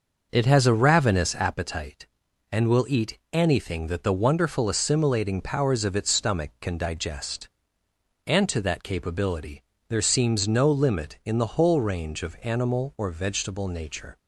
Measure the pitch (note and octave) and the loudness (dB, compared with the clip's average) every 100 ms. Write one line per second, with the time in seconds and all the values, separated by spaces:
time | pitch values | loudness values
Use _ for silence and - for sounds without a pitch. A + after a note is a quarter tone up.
0 | _ _ _ A#2+ A#2+ C#3+ B2+ A2 C3+ E3 | _ _ _ 0 4 6 6 4 6 6
1 | B2+ F#2+ F2 - F#2 - - E2 D2 _ | 4 2 0 -2 -2 -2 -6 -8 -10 _
2 | - _ _ _ _ G#2 A2+ A#2+ B2 C3+ | -20 _ _ _ _ 0 4 2 2 0
3 | A2 - _ D#3+ E3+ B2+ - E2 D#2+ F2 | -2 -8 _ 2 4 4 0 -6 -4 -2
4 | G#2+ F#2 A#2 E3 E3 - G#2+ - - D3+ | 0 2 2 2 0 0 0 0 0 2
5 | D3+ A#2+ G2+ F#2+ - C#3+ C3+ B2 G2+ G2+ | 2 0 0 -2 -4 -2 0 0 0 -2
6 | - - A#2 F2+ D2+ _ - E2+ E2+ E2 | 0 0 0 -2 -4 _ -6 -4 -4 -4
7 | E2+ D2 - - - _ _ _ _ _ | -6 -8 -10 -12 -14 _ _ _ _ _
8 | _ _ - E3 G3 A#2+ F#2+ E2+ - F#2 | _ _ -2 0 2 0 -2 -4 -4 -4
9 | F2+ E2+ G2 E2 D2+ D2 _ _ _ A2+ | -4 -2 -2 -2 -8 -16 _ _ _ -2
10 | - - A#2+ A2 G2+ A2+ D3 C#3+ C#3 F#2 | 0 2 2 0 0 2 4 4 2 0
11 | D2+ - - A2+ A2 - E3+ D#3+ G#2+ F2+ | -6 -10 -4 -2 0 2 2 2 0 -4
12 | D#2 D2+ F2 - A#2 A#2 B2 B2 C3+ - | -6 -6 -8 -8 -4 -2 -2 -2 -6 -6
13 | G2+ E2 F#2+ G2 - F#2+ G2 E2+ D#2 - | -6 -4 -4 -4 -6 -6 -6 -6 -8 -10
14 | D#2 - | -14 -20